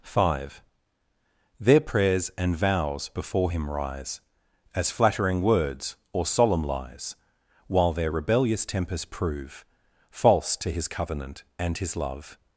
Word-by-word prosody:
Five 70 +1 0 1.0
Their 135 +7 +8
prayers 95 -10 +1
and 90 -1 0
vows 85 -6 0
before 90 -2 -2
him 80 -4 -4
rise 70 -2 -6 0.5
As - - 0
flattering 90 -1 +2
words 70 - +1 0.2
or - - -2
solemn 100 -10 +4
lies, 65 -3 -6 0.5
While 90 -2 +3
their 80 -1 -2
rebellious 110 - +1
tempers 90 -4 -4
prove 75 -5 -6 0.5
False - - +4
to - - -4
his - - -3
covenant 70 -3 -7
and 85 -1 -2
his - - -4
love. 70 +3 -7
85 Hz, 125 wpm, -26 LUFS, 70-95 Hz, 1.0 s, Their